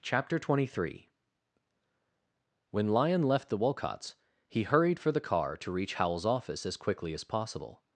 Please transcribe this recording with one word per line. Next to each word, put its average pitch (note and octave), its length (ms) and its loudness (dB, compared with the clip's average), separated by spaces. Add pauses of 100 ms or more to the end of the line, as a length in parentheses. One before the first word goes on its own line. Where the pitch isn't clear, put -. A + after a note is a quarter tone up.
CHAPTER C#3 360 0
twenty C#3 380 0
three - 320 -4 (1600)
When G#2 180 2
Lyon D3+ 320 4
left C3+ 280 2
the A2+ 80 0
Wolcotts, - 580 -2 (340)
he A2+ 140 0
hurried E3 360 4
for D#3 120 0
the A2+ 100 0
car D#2 360 0
to - 140 -6
reach F#2 220 -2
Howell's F2 320 0
office A2+ 400 -2
as F#2 100 -4
quickly F2+ 380 -4
as D#2 100 -8
possible. D#2+ 600 -6 (120)